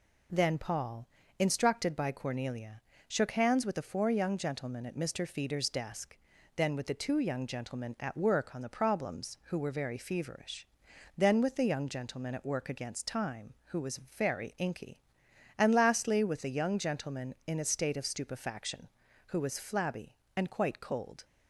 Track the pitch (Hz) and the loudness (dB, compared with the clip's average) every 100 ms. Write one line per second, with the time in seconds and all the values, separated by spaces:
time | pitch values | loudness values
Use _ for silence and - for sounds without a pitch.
0 | _ _ _ 175 170 160 - 165 120 117 | _ _ _ 4 4 4 0 -2 -2 -6
1 | 120 _ _ _ 190 - 233 233 185 151 | -12 _ _ _ 2 6 4 4 0 2
2 | 143 135 143 127 131 120 110 107 _ - | -2 -2 -4 -2 -2 -4 -10 -14 _ -20
3 | _ - 214 - 233 262 220 170 - 190 | _ 0 2 4 4 4 2 -4 -4 0
4 | 220 226 190 196 165 135 127 123 120 - | 2 2 2 0 -2 -4 -6 -6 -6 -2
5 | 160 - 175 - 139 143 139 131 113 110 | -2 -2 -4 -2 -2 -2 -2 -4 -6 -10
6 | - - _ - _ - 156 143 139 139 | -14 -18 _ -20 _ 0 2 2 -2 -2
7 | - 294 226 127 127 123 117 123 120 120 | 0 2 2 0 -2 -4 -6 -6 -6 -4
8 | 113 151 208 175 - 127 123 - 220 196 | -6 0 4 4 0 -10 -10 0 0 0
9 | 120 87 113 - - 170 143 139 135 123 | -2 -8 -10 -14 -4 -2 -2 -2 -4 -6
10 | - 180 139 - - - - _ _ - | -4 -4 -4 -10 -12 -14 -14 _ _ -20
11 | - - 196 220 262 262 247 139 139 131 | -16 4 6 6 4 2 2 2 0 -4
12 | 123 131 127 127 135 135 - 135 120 - | -8 -6 -6 -4 -2 -2 -2 -6 -6 -6
13 | - 226 190 117 95 - _ 175 135 127 | -4 -2 -2 -6 -14 -20 _ -4 -4 -8
14 | 131 - 208 104 113 - 180 175 - - | -12 0 0 2 -6 -2 -2 -2 -10 -16
15 | _ _ _ - - - 214 233 233 233 | _ _ _ -20 -20 2 6 8 6 4
16 | - 214 208 151 139 135 165 202 165 147 | 2 2 4 0 -2 0 0 0 0 -2
17 | 147 135 127 - - 160 151 - 151 143 | -4 -6 -6 -8 -4 -2 0 0 0 0
18 | - - 135 131 127 107 - - - _ | -4 -6 -6 -6 -6 -6 -8 -10 -14 _
19 | _ _ _ 180 139 - - 208 165 117 | _ _ _ 0 0 -4 -4 0 0 -2
20 | - _ _ - 185 - 175 - - 123 | -12 _ _ -2 -2 0 0 0 -4 -4
21 | - - - _ | -4 -14 -20 _